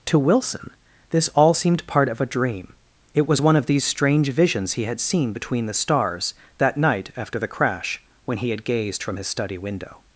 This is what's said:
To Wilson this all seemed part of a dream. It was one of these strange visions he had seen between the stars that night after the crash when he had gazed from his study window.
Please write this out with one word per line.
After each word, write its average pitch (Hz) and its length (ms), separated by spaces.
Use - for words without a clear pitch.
To 160 140
Wilson 180 520
this 165 180
all 151 240
seemed 170 340
part 139 220
of 113 120
a 135 60
dream. 120 480
It 147 140
was 143 140
one 156 160
of 135 100
these 143 180
strange 143 460
visions 123 440
he 117 100
had 117 160
seen 139 320
between 117 340
the 104 80
stars 104 600
that 135 200
night 127 380
after 113 240
the 107 80
crash - 540
when 123 120
he 120 120
had 107 140
gazed 110 380
from 98 160
his 98 120
study 98 280
window. 98 420